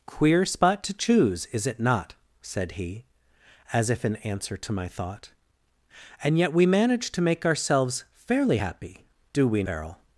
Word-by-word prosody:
"Queer 165 +5 +3
spot 190 +1 +2
to 200 - -4
choose, 190 - +3
is 115 0 -3
it 120 -3 -5
not?" 125 +1 0 0.3
said - - -6
he 95 +4 -9 0.7
as 115 -1 +2
if 120 - -1
in 110 -1 -1
answer 100 -2 -6
to 95 - -9
my 90 -4 -4
thought. 90 +2 -10 0.9
"And 150 +3 +2
yet 180 +1 +3
we 175 +1 +6
manage 230 +6 +3
to 180 - -2
make 165 0 +1
ourselves 135 -5 +1 0.2
fairly 255 - +3
happy, 100 -6 -7 0.3
do 140 -2 +3
we 105 -3 0
Beryl?" 80 -4 -7
130 Hz, 165 wpm, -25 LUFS, -, 0.9 s, we